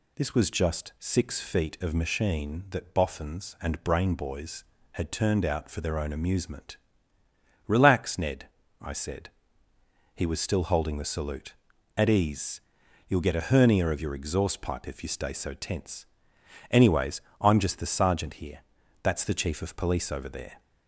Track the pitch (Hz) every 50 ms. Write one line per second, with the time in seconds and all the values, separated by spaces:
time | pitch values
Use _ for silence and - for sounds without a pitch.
0 | _ _ _ - 143 - - 123 101 - - - 95 85 82 - - - _ _
1 | - - - 123 120 - - - - - - 95 80 78 - - - 85 78 82
2 | 80 - - - 110 101 82 76 73 73 76 87 95 95 90 92 - - _ 92
3 | 92 - - - 78 73 78 92 - - - _ - 85 78 - _ - - 85
4 | 92 95 85 - 73 69 67 71 78 - - - _ _ _ _ _ _ - -
5 | 85 - - - 110 107 107 104 87 78 73 76 - - - - 78 80 78 78
6 | 76 76 73 78 80 90 95 92 80 - 71 - _ - - _ _ _ _ _
7 | _ _ _ _ _ _ _ _ _ _ _ _ _ - 104 120 135 143 127 -
8 | - - - - 85 73 67 67 - - _ _ _ _ _ _ - 73 71 -
9 | - - 69 - - - _ _ _ _ _ _ _ _ _ _ _ _ _ _
10 | _ _ _ - 90 82 82 - - - 104 95 87 - 90 82 80 80 73 73
11 | 73 - - 87 76 71 69 71 - - - _ _ _ _ _ _ _ _ -
12 | 107 107 110 98 85 76 73 67 - - - - _ _ _ _ _ _ _ _
13 | _ _ 95 92 82 95 80 82 - - 131 135 127 117 107 95 85 80 78 73
14 | 80 73 71 69 69 73 80 95 101 92 - - - - 67 60 - - 69 -
15 | - 78 - - 73 69 69 - - 71 67 - - - 92 73 - - - -
16 | - _ _ _ _ _ _ _ _ _ - - - - - 123 127 107 80 71
17 | 65 71 - - _ _ _ _ - 104 107 107 95 90 - - - - - -
18 | 101 92 90 82 82 76 - - - 73 73 - _ _ _ _ _ _ _ _
19 | - 98 87 - - - 98 - - 90 78 - 82 - - - 95 87 90 87
20 | - - 76 69 65 69 67 65 62 - - - _ _ _ _ _